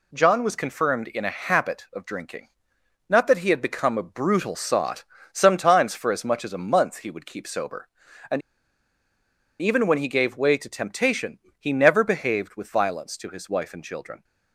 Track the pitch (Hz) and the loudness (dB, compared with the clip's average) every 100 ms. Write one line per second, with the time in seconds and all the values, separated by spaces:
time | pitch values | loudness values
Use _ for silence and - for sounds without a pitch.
0 | _ 143 160 226 233 - 139 - 151 127 | _ 4 4 4 -2 -4 -8 -2 0 0
1 | 110 117 101 - - 180 - - - 101 | -4 -4 -6 -6 0 0 0 -8 -10 -14
2 | - 98 80 - _ _ _ _ _ _ | -10 -10 -10 -16 _ _ _ _ _ _
3 | _ 208 240 214 185 151 135 - 131 110 | _ 2 4 2 2 0 -2 -2 -2 -2
4 | 90 - 151 202 - 85 - 107 69 64 | -6 -4 0 0 -2 -8 0 0 0 -8
5 | - - - - 190 180 165 180 120 - | -14 -20 -16 4 4 6 4 4 4 -2
6 | 120 101 120 117 110 92 90 175 107 - | -4 -2 -2 -4 -4 -8 0 2 2 -4
7 | 110 82 - 98 - 92 76 - - _ | -12 -12 -14 -14 -10 -8 -8 -10 -16 _
8 | _ - - 135 - _ _ _ _ _ | _ -20 -6 -6 -6 _ _ _ _ _
9 | _ _ _ _ _ - 185 240 208 151 | _ _ _ _ _ -4 0 2 2 2
10 | 139 131 127 - 143 143 - - 107 - | 0 0 0 0 2 2 -2 -10 -8 -2
11 | 262 233 95 82 _ _ 143 135 143 175 | -2 0 -8 -12 _ _ -4 6 6 6
12 | 220 180 131 107 95 - 98 110 101 85 | 0 -2 0 -2 -4 -12 -4 0 0 -2
13 | 76 - 98 92 - 95 80 87 78 80 | -12 -14 -14 -14 -6 -4 -4 -12 -12 -12
14 | - - _ _ _ | -12 -18 _ _ _